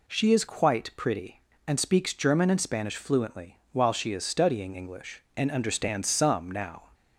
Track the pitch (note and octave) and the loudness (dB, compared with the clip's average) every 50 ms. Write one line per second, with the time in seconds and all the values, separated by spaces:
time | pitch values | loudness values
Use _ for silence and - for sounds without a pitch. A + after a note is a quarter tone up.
0 | _ _ - - A3 G#3+ A3+ A3 - - - - E3+ D#3 B2 A2+ - - _ - | _ _ -4 2 4 6 6 4 4 -2 -2 2 4 4 4 2 -4 -8 _ -4
1 | - C3 G#2+ G2 F2+ - - _ _ _ _ _ _ - D3 C3 - - F#3 F#3 | -2 -2 -2 -2 -6 -12 -18 _ _ _ _ _ _ -4 -2 -2 0 2 2 2
2 | F#3 - - - - C#3 D3 E3 F3+ F3+ F#3+ F#3 - - - A2 G#2+ G#2 - - | 2 0 -6 0 2 2 4 4 4 2 2 0 -2 -4 -4 -4 -4 -6 -8 -10
3 | - - C#3+ B2+ A2+ G#2+ - F#2 E2+ F#2 - _ _ _ - B2 B2+ A#2 A2 - | -2 0 0 0 0 -2 -8 -12 -16 -16 -20 _ _ _ 0 2 2 2 2 0
4 | - A#2 G2+ F#2 - - - - E3+ F3+ C3 G#2 F#2+ F#2 F#2+ F#2 F#2 F2+ F#2 - | -4 -4 -4 -4 -4 -4 0 2 2 2 2 -2 -6 -8 -8 -10 -10 -12 -12 -14
5 | - - - - _ _ _ - C3+ C#3+ D3+ C3 A2 A2 - - - G#2+ G#2+ G2 | -14 -16 -18 -18 _ _ _ -2 -2 0 0 0 0 0 -2 -2 -2 -2 -2 -2
6 | F#2 - - - D3+ D3+ A#2+ E2+ E2 F2+ F#2 G2+ G2+ E2+ E2 - - _ _ _ | -2 -2 0 2 2 2 2 0 -2 -6 -6 -6 -8 -8 -10 -16 -20 _ _ _
7 | _ _ _ | _ _ _